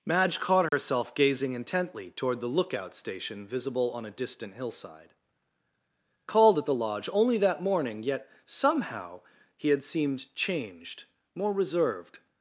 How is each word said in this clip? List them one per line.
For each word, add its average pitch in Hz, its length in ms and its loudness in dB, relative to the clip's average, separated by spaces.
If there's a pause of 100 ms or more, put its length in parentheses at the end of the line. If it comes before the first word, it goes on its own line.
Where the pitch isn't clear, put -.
Madge 180 340 2
caught 185 260 4
herself 135 480 0
gazing 135 400 2
intently 120 580 -4
toward 123 300 -2
the 120 60 -4
lookout 123 480 -2
station 101 500 -8
visible 123 460 -2
on 117 160 -6
a 107 60 -10
distant 107 440 -8
hillside. 95 540 -10 (1200)
Called 214 320 8
at 139 60 -4
the 147 100 2
lodge 107 360 -2
only 226 260 4
that 180 260 2
morning 135 400 0
yet 143 240 -4 (180)
somehow 127 760 -2 (360)
he 151 120 0
had 143 140 2
seemed 143 520 -4
changed, 101 680 -6 (280)
more 202 200 -2
reserved. 151 680 0 (200)